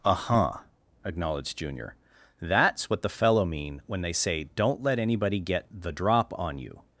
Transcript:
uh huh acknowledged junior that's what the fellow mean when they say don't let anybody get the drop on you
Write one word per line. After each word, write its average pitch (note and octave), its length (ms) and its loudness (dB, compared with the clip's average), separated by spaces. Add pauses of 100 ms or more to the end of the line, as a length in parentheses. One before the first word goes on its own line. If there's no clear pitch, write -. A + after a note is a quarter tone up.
uh G2 100 6
huh F2+ 380 4 (540)
acknowledged D#2+ 520 -4
junior C#2 380 -8 (460)
that's G2 480 2
what - 120 0
the G2+ 80 -2
fellow A2+ 360 4
mean D2 420 -6
when F#2 140 -4
they F2 120 -2
say D#2+ 320 -2 (100)
don't A#2 260 0
let C3 180 0
anybody G#2 400 0
get F2 320 -2
the F2 200 -8
drop G#2 460 2
on D#2+ 200 -4
you G#1+ 240 -12 (200)